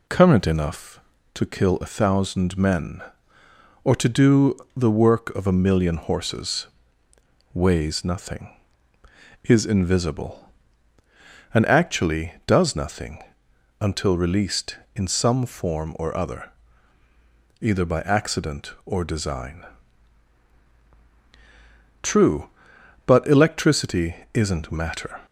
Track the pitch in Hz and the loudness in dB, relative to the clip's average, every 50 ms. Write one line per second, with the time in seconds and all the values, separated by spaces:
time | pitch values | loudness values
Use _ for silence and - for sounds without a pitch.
0 | _ _ - - 180 185 147 98 - 87 80 78 76 73 - - - - - - | _ _ 4 6 8 8 8 6 4 2 0 0 -2 -4 -6 -10 -18 -20 -20 -20
1 | _ _ _ _ _ _ _ - - - - - 98 92 92 - - - - - | _ _ _ _ _ _ _ -6 -6 -6 -2 0 2 2 2 0 -4 -10 -4 0
2 | 110 98 98 98 95 - - 95 92 87 92 95 95 98 95 80 69 - - - | 0 2 2 0 0 -2 -2 -2 -2 -2 0 0 0 2 2 0 -4 -8 -12 -14
3 | - - _ _ _ _ _ _ _ _ _ _ _ _ _ _ _ 139 123 - | -18 -20 _ _ _ _ _ _ _ _ _ _ _ _ _ _ _ 0 0 2
4 | - 123 117 139 139 139 139 139 139 135 - - - _ _ 131 120 110 107 110 | 0 -2 2 4 4 6 6 4 4 2 0 -4 -12 _ _ 0 0 2 4 4
5 | 113 113 117 113 _ - - 101 92 101 92 92 90 98 95 92 92 87 82 78 | 4 4 4 2 _ -10 -10 -4 -2 0 2 2 4 4 2 2 2 0 -2 -4
6 | - - 90 85 - - - - - - - - - - _ _ _ _ _ _ | -4 -4 -4 -4 -4 -8 -10 -8 -8 -8 -8 -8 -10 -12 _ _ _ _ _ _
7 | _ _ _ _ _ _ _ _ _ _ - 90 90 95 90 82 76 78 78 - | _ _ _ _ _ _ _ _ _ _ -4 0 2 2 2 2 0 -4 -6 -6
8 | - 90 87 87 - - 80 - 92 - - _ _ _ _ _ _ _ _ _ | -4 -6 -6 -6 -8 -12 -12 -12 -12 -18 -20 _ _ _ _ _ _ _ _ _
9 | _ - _ - - - - _ - - 123 110 113 - 107 98 90 85 92 92 | _ -20 _ -20 -20 -20 -20 _ 2 2 4 4 4 2 2 2 2 2 2 0
10 | 87 80 71 73 - - - - - _ _ _ _ _ _ _ _ _ _ _ | 0 -2 -6 -6 -10 -12 -14 -18 -20 _ _ _ _ _ _ _ _ _ _ _
11 | _ _ _ _ - - - - - _ - 120 110 - 120 156 175 - - - | _ _ _ _ -20 -20 -20 -20 -20 _ 0 0 2 4 2 2 2 0 -4 -2
12 | 98 82 78 80 80 82 - - _ - 107 147 185 143 - 78 69 65 - - | -2 -2 -2 -4 -6 -8 -12 -16 _ 2 2 2 2 0 -2 -6 -8 -8 -10 -12
13 | 67 57 - - - _ _ _ _ _ _ _ _ _ _ _ 107 101 92 - | -14 -14 -14 -18 -20 _ _ _ _ _ _ _ _ _ _ _ -4 -4 -4 0
14 | - 101 90 85 90 87 90 104 101 90 - - - - - - _ _ _ - | 0 0 0 2 0 0 0 0 -2 -2 -4 -8 -8 -10 -18 -18 _ _ _ -6
15 | 98 87 - - - 120 123 131 123 - - - - 90 80 78 80 82 - - | -6 -4 -4 0 0 0 0 0 -2 -6 -8 -6 -6 -4 -4 -4 -6 -8 -8 -8
16 | 82 80 - - 87 73 60 - - - _ _ _ _ _ _ _ _ _ _ | -8 -6 -4 -6 -6 -6 -8 -14 -14 -20 _ _ _ _ _ _ _ _ _ _
17 | _ _ _ _ _ _ _ _ _ _ _ _ - 113 101 92 90 82 82 78 | _ _ _ _ _ _ _ _ _ _ _ _ -2 -2 0 0 -2 -2 -4 -6
18 | - 90 101 107 - - - - 85 80 71 71 - - - - _ - 104 92 | -2 -2 -2 -2 -2 -4 -6 -6 -6 -6 -10 -10 -14 -16 -20 -18 _ -6 -6 -4
19 | 85 78 82 76 - 78 69 65 62 65 80 90 - - - _ _ _ _ _ | -4 -4 -6 -6 -6 -6 -8 -8 -10 -12 -14 -18 -20 -20 -20 _ _ _ _ _
20 | _ _ _ _ _ _ _ _ _ _ _ _ _ _ _ _ _ _ _ _ | _ _ _ _ _ _ _ _ _ _ _ _ _ _ _ _ _ _ _ _
21 | _ _ _ _ _ _ - - _ _ _ - _ _ _ _ _ _ _ _ | _ _ _ _ _ _ -20 -20 _ _ _ -20 _ _ _ _ _ _ _ _
22 | - - - 208 196 127 78 71 - - _ _ _ _ - - - - _ _ | -10 0 4 4 4 4 2 -2 -8 -12 _ _ _ _ -20 -20 -20 -20 _ _
23 | _ - 127 123 - - 147 135 156 160 - - - 156 147 - - - - 90 | _ 4 4 4 6 6 6 6 6 4 2 0 0 2 2 2 -2 -4 -2 -2
24 | 82 82 82 - - _ - 120 107 98 95 80 80 - 82 78 82 82 - - | -2 -4 -6 -10 -20 _ -2 -2 0 0 -2 -4 -4 -6 -6 -6 -6 -6 -8 -10
25 | - - - - - _ | -12 -12 -14 -16 -20 _